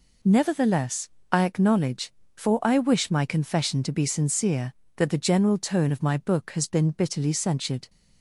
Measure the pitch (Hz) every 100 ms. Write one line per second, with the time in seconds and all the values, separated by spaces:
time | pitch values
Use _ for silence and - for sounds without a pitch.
0 | _ _ 196 214 302 294 233 175 127 -
1 | - - - 180 185 190 196 214 135 127
2 | - - - - 220 220 226 262 262 226
3 | - 151 139 160 147 165 - 139 131 147
4 | 143 - 147 - 208 139 123 - - -
5 | 165 - - 185 208 202 - 196 147 143
6 | 147 143 - 175 - - - 160 156 151
7 | 175 - 143 156 190 139 - 131 - _
8 | _ _